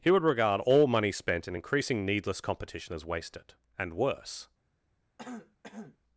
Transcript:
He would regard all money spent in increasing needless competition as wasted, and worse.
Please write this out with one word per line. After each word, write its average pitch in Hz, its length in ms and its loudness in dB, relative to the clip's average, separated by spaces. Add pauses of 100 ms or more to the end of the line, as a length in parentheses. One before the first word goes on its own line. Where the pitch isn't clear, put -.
He 165 100 2
would 185 120 4
regard 113 380 4
all 139 260 8
money 107 240 2
spent 87 360 -4
in 90 80 -6
increasing 110 520 -2
needless 98 360 -2
competition - 540 -8
as 78 100 -10
wasted, 85 500 -10 (220)
and 87 180 -8
worse. - 540 -6 (1700)